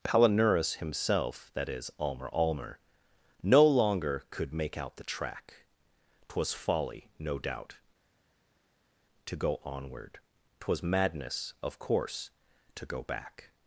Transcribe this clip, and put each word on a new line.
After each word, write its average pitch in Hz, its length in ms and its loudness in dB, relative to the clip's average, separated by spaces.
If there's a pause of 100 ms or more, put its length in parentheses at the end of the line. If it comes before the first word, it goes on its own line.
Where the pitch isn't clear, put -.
Palinurus 107 720 6
himself 78 760 -2
that 69 160 -4
is 65 300 -8
Almer 67 300 -4
Almer 73 500 -2 (640)
No 127 200 8
longer 101 680 2
could 76 200 -6
make 78 240 -4
out 67 200 -8
the - 80 -16
track; - 640 -10 (600)
'Twas - 260 -2
folly, 69 680 -2
no 73 180 -4
doubt, 65 400 -8 (1500)
to 87 100 -4
go 76 260 0
onward; 67 580 -10 (380)
'Twas 82 220 -2
madness, 87 800 -2
of - 180 -8
course, - 520 -2 (420)
to - 140 -14
go 65 160 -8
back. - 480 -10 (160)